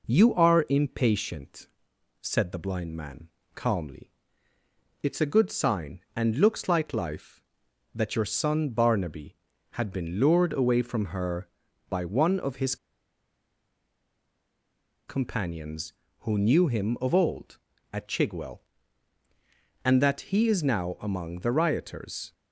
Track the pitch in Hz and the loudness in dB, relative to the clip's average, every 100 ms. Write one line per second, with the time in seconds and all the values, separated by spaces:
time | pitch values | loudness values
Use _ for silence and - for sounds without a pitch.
0 | - 139 233 - 170 170 151 143 147 - | 2 6 6 6 6 6 4 0 0 2
1 | 123 104 - 80 67 - - _ _ _ | 2 2 -2 -10 -12 -18 -20 _ _ _
2 | _ _ - - 92 90 95 92 85 80 | _ _ -2 0 0 -4 -4 -4 -4 -6
3 | 76 69 82 _ _ - 127 95 76 - | -8 -12 -18 _ _ -4 -2 -2 -4 -12
4 | - _ _ _ _ _ _ _ _ _ | -18 _ _ _ _ _ _ _ _ _
5 | 139 - 147 208 208 - 139 98 73 90 | -4 -2 2 2 2 0 0 0 -4 -10
6 | _ - 117 113 208 220 - 170 156 110 | _ 0 0 4 2 2 0 0 0 -4
7 | 82 78 - _ _ _ _ _ _ 110 | -4 -6 -12 _ _ _ _ _ _ -4
8 | 107 113 104 - 151 156 151 113 117 110 | -2 -2 -2 -2 0 0 0 2 2 4
9 | 87 76 73 _ _ _ _ - 110 92 | 0 -6 -12 _ _ _ _ -6 -4 -4
10 | 82 92 139 175 175 143 123 123 120 117 | -4 2 4 4 2 2 2 2 0 -4
11 | 101 95 90 87 - _ _ _ _ 92 | -4 -2 -2 -4 -8 _ _ _ _ -4
12 | 90 107 165 190 135 - 131 - _ _ | -2 0 2 0 -4 -4 -4 -4 _ _
13 | _ _ _ _ _ _ _ _ _ _ | _ _ _ _ _ _ _ _ _ _
14 | _ _ _ _ _ _ _ _ _ _ | _ _ _ _ _ _ _ _ _ _
15 | - 135 127 117 90 82 78 80 - _ | -6 -4 -2 -2 -2 -4 -8 -8 -12 _
16 | _ _ - 107 101 156 170 117 101 120 | _ _ -2 2 4 4 2 0 -2 -2
17 | 131 175 160 69 - - _ _ _ 107 | 0 2 2 -2 -14 -20 _ _ _ -10
18 | - - 131 87 71 62 _ _ _ _ | -8 -2 -2 -2 -8 -12 _ _ _ _
19 | _ _ _ _ _ _ _ _ 131 131 | _ _ _ _ _ _ _ _ 2 4
20 | 139 139 - 196 226 196 147 104 90 90 | 4 0 -2 0 2 2 2 0 -2 -4
21 | 107 95 82 87 120 131 165 101 - 78 | -4 -4 -4 -4 0 0 0 -2 -6 -12
22 | - - - _ _ | -12 -12 -14 _ _